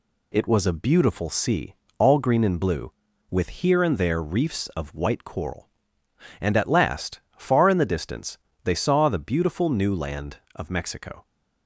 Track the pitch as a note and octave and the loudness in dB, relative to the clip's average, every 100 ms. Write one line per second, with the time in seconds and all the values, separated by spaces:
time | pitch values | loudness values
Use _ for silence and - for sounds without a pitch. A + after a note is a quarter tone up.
0 | _ _ _ G#2 F2+ G#2+ F2+ D#2+ B2 F3 | _ _ _ -4 2 2 2 0 2 4
1 | C3 - D#2+ - - F#2 G#1+ - _ _ | 4 0 -6 -4 -2 -2 -4 -16 _ _
2 | A#2 C#3+ C3 A#2 G#2+ F2 F#2+ D2+ A#1 _ | 4 4 4 4 4 2 0 0 -4 _
3 | _ _ _ F#2 F2 - F3+ F3+ F3 A2 | _ _ _ -2 -2 -2 2 2 2 2
4 | F2 E2 D#2 F#2+ D#3+ - - - D2+ - | 2 0 0 0 0 -4 -6 -8 -8 -4
5 | F2+ A#2+ - - D2 - _ _ _ _ | -2 -2 -6 -6 -6 -8 _ _ _ _
6 | _ _ - - G2+ G#2 - E3 G2 C#2+ | _ _ -20 -6 0 0 2 2 2 -2
7 | - - _ _ - C3 F#3 F#3 B2 E2 | -10 -14 _ _ 0 4 4 4 0 -2
8 | - A1+ - - _ _ - F2 - C#3+ | -4 -10 -10 -14 _ _ -4 -2 2 2
9 | D#3 F#2 C#2+ C#3 F3 - E3+ A2+ G2+ F#2+ | 2 0 -2 -2 -2 0 0 2 0 0
10 | C#2+ C#2+ C#2+ - _ - - F2+ - - | -4 -6 -10 -14 _ -12 -6 -4 -6 -10
11 | - - _ _ _ _ | -14 -16 _ _ _ _